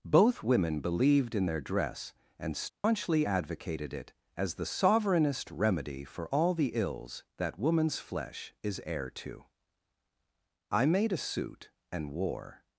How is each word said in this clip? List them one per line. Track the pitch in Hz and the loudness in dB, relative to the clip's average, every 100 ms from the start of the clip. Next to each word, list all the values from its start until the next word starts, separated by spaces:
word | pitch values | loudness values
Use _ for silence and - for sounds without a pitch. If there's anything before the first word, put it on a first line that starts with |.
Both | 85 147 226 233 | 6 6 6 2
women | 110 120 82 76 | 2 4 4 0
believed | 85 87 139 143 120 | 0 2 4 4 2
in | 110 | 0
their | 90 80 | 0 0
dress, | 69 98 71 - - _ _ - | -2 -2 -2 -4 -14 _ _ -6
and | 80 | -6
staunchly | 73 - _ 214 220 - 156 | -4 -8 _ 0 0 2 2
advocated | 151 190 85 82 - 78 73 | 4 2 0 -6 -4 -4 -4
it | 67 - _ _ - | -6 -8 _ _ -4
as | 95 | -4
the | - 82 | -2 -6
sovereignest | - 190 220 208 175 151 131 - | 2 4 4 4 4 2 0 -8
remedy | 147 110 87 71 67 | 0 2 2 -2 -8
for | 69 - 82 | -8 -8 -2
all | 143 175 | 0 0
the | 165 143 | 0 0
ills | 120 90 60 60 - _ - | 0 -2 -4 -10 -14 _ -4
that | 87 82 | -4 0
woman's | 127 170 156 - | 2 2 2 -2
flesh | - 82 57 - - _ | -4 -4 -4 -10 -14 _
is | 104 95 | -4 -4
heir | - 78 65 | -4 -4 -4
to. | - - 53 - _ _ _ _ _ _ _ _ _ _ _ _ | -8 -10 -12 -16 _ _ _ _ _ _ _ _ _ _ _ _
I | 104 | 2
made | 139 185 214 | 4 4 2
a | 185 | 0
suit | - - 58 55 - _ _ | -2 -4 -4 -8 -20 _ _
and | 87 73 | -6 -4
wore | 76 92 57 50 - _ | -2 -2 -4 -10 -18 _